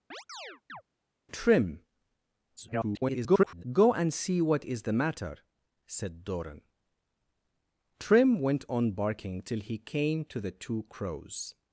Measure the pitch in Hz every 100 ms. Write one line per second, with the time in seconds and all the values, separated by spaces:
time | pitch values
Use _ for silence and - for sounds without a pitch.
0 | _ 1077 - - 554 320 _ - _ _
1 | _ _ _ - 240 208 95 73 _ _
2 | _ _ _ _ _ - - 117 110 101
3 | 131 123 120 196 - 85 123 131 226 143
4 | 170 - - 180 156 147 - 120 113 110
5 | 156 - 87 73 _ _ _ _ _ -
6 | 98 85 98 90 80 73 _ _ _ _
7 | _ _ _ _ _ _ _ _ _ _
8 | - 214 262 214 135 139 - 120 117 95
9 | 104 107 95 92 - 110 104 110 - 147
10 | 147 160 151 120 95 - - 110 110 -
11 | 98 73 76 - - _ _